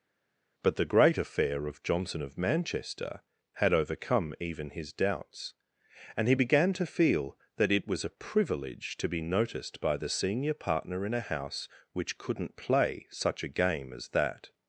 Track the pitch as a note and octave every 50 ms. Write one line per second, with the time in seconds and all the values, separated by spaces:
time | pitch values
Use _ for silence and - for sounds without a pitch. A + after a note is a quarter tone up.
0 | _ _ _ _ _ _ _ _ _ _ _ _ - F#2+ - - E2+ D#2 - G#2+
1 | B2+ E3+ D#3+ - D#2+ - - - D#2 C#2+ C#2+ C#2+ D2 D2 D2 - - - E2+ F2
2 | F#2 - - E2 D2 C#2 - F2 F2+ G2 C3+ F3 E3+ - - C#2+ - - - -
3 | - - - - _ _ _ _ _ _ _ - G#2 G2 F2 E2 D#2 - D#2+ -
4 | - - B2+ A2+ E2+ D2+ - _ F2 E2+ D#2+ D#2 D2+ D2 - F2 D#2 D2 - -
5 | F#2+ G2 F#2 C#2+ - _ - - - - _ _ _ _ _ _ _ _ - -
6 | - - - - A2 A2+ C3+ C3 B2+ A#2+ D3+ C#3+ E3+ G3 F#3 - F3+ - - -
7 | E3+ D3 G2 D2+ C#2 C2+ - _ _ _ _ - G#2+ F#2 G2+ G2+ - - F#2+ D#2+
8 | - - _ _ - - - G#3+ G3 - E2+ C#2+ C2+ C2 A#1 - - - - -
9 | - E2+ E2+ E2 D#2+ E2 F2 G2+ A#2 - - D2+ - - - - - D#2+ D2+ C#2+
10 | D2+ D2 - - - F#2 G#2 B2 C#3 D3+ D3 _ - - E2 D2+ - E2+ F2+ F#2
11 | G2 G#2 A#2 A#2+ G#2+ - E2 C#2+ C#2 C#2 - - - - - - _ _ _ F#2
12 | E2+ - - _ - - - - F#2 - _ - - - B2+ C#3 A#2 C#2+ - -
13 | - _ - - - F#2 - - - D2 - - F2+ F#2 E2+ C#2+ C2+ B1+ B1 A#1+
14 | - - - - D2+ B1+ G1+ - - - _ _ _